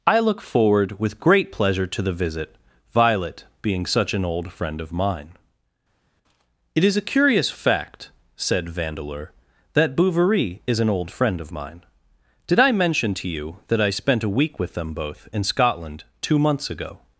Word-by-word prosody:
"I 225 Hz, -, +7 dB
look 220 Hz, -3 st, +1 dB
forward 105 Hz, -3 st, +2 dB
with 105 Hz, -1 st, -3 dB
great 185 Hz, +3 st, +5 dB
pleasure 95 Hz, -2 st, 0 dB
to 95 Hz, +2 st, -5 dB
the 95 Hz, -1 st, -2 dB
visit, 80 Hz, -3 st, -5 dB, 0.3 s
Violet 110 Hz, -7 st, +2 dB, 0.2 s
being 95 Hz, -4 st, -2 dB
such 105 Hz, -2 st, +1 dB
an 95 Hz, -2 st, -1 dB
old 85 Hz, +1 st, -4 dB
friend 80 Hz, -3 st, -6 dB
of 80 Hz, 0 st, -11 dB
mine." 85 Hz, -3 st, -3 dB, 1.4 s
"It 160 Hz, -, +2 dB
is 200 Hz, +1 st, +4 dB
a 205 Hz, -, -3 dB
curious 275 Hz, -6 st, +4 dB
fact," -, -, -2 dB, 0.3 s
said 85 Hz, -2 st, -1 dB
Vandeleur, 75 Hz, -3 st, -7 dB, 0.4 s
"that 150 Hz, -3 st, +3 dB
Bouverie 175 Hz, -, +2 dB
is 120 Hz, -3 st, 0 dB
an 110 Hz, -1 st, +2 dB
old 90 Hz, -3 st, -2 dB
friend 110 Hz, -9 st, 0 dB
of 80 Hz, -2 st, -12 dB
mine. 75 Hz, +4 st, -11 dB, 0.6 s
Did 175 Hz, -, +5 dB
I 270 Hz, +1 st, +7 dB
mention 165 Hz, -, +1 dB
to 90 Hz, 0 st, -5 dB
you 80 Hz, +1 st, -7 dB
that 115 Hz, -1 st, +1 dB
I 105 Hz, -, +4 dB
spent 115 Hz, +4 st, 0 dB
a 110 Hz, -, 0 dB
week 145 Hz, +9 st, 0 dB
with 90 Hz, -, -4 dB
them 80 Hz, -2 st, -6 dB
both 75 Hz, -1 st, -8 dB
in 105 Hz, -2 st, -2 dB
Scotland 85 Hz, -, 0 dB, 0.2 s
two 150 Hz, -, +2 dB
months 145 Hz, -1 st, +1 dB
ago? -, -, -9 dB
100 Hz, 175 wpm, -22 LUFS, -, 1.4 s, I